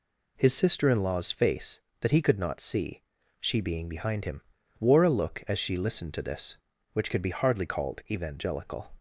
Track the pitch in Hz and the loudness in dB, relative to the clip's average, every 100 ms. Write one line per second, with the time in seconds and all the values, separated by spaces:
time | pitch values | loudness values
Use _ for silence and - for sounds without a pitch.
0 | _ _ _ _ 131 - 180 - 139 117 | _ _ _ _ 2 4 2 4 2 2
1 | 92 90 87 - 117 65 - - _ _ | 0 -2 -4 0 0 0 -4 -8 _ _
2 | 117 160 151 101 87 - - 110 73 - | 2 4 4 2 0 -2 -2 -2 -4 -10
3 | _ _ _ _ - 117 90 82 82 80 | _ _ _ _ -2 -2 -2 -4 -6 -6
4 | 110 107 90 69 _ _ _ _ 113 147 | -4 -4 -4 -8 _ _ _ _ 6 8
5 | 175 120 80 - - 101 - 92 101 - | 6 4 0 -4 -4 -4 -2 -2 0 -2
6 | 82 73 67 73 - - _ _ _ 110 | -4 -6 -6 -6 -8 -10 _ _ _ -4
7 | - 104 92 - 131 101 87 - 69 - | -2 -2 -2 0 0 0 -2 -2 -4 -6
8 | - 104 82 71 92 69 - - - - | -8 -6 -6 -4 -4 -4 -6 -10 -10 -16